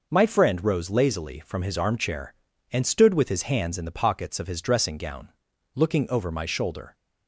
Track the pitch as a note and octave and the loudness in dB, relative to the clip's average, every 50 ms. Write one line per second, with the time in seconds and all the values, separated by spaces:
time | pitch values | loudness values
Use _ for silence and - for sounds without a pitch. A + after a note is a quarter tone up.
0 | _ _ D#3 F3+ A3 A3 - G#3 F3+ B2 F#2 E2+ F2+ G#2+ G2 F2 E2+ F2+ G2 A#2+ | _ _ 4 4 4 4 6 4 4 4 4 2 0 0 0 0 -2 0 2 2
1 | C#3 C#3 G#2 F#2 D#2 C#2+ C2 D2+ - _ - F#2 F#2 G2+ F2+ E2+ E2+ G#2 A#2 A2+ | 2 2 2 -2 -8 -8 -12 -14 -12 _ -6 -4 -4 -2 -2 -2 -2 -2 -2 -2
2 | - - E2 C#2+ C2 - _ _ _ _ _ _ _ _ - B2+ B2+ - - - | -4 -6 -6 -8 -8 -14 _ _ _ _ _ _ _ _ -4 -2 -2 -2 6 6
3 | A3 A3 F#3+ D#3 C#3 - G2+ F2 - - C3+ A#2 E2+ E2+ F2+ F#2+ E2 D#2+ - - | 6 6 6 4 0 2 0 -4 -2 -2 -2 -2 -2 -2 -4 -6 -8 -8 -4 0
4 | - A2 G2 - F2 D#2+ - - F2 F#2 F2+ E2 - - B2 A2 - - D#2 D2+ | 0 0 0 0 -6 -8 -6 -8 -6 -6 -6 -6 0 0 2 2 2 -2 -4 -8
5 | E2+ D#2 C#2 C2 A1+ - _ _ _ _ _ _ _ _ _ B2+ D#3 D#3+ - D#3 | -8 -8 -10 -12 -14 -18 _ _ _ _ _ _ _ _ _ -2 0 0 2 -2
6 | C3 - B2+ A#2 F2+ F2 D#2+ D#2+ E2 E2+ - - A#2 F2+ D#2 - - - _ _ | 0 0 -2 -2 -2 -4 -6 -4 -6 -6 -4 -4 -4 -4 -6 -8 -14 -16 _ _
7 | _ _ _ _ _ | _ _ _ _ _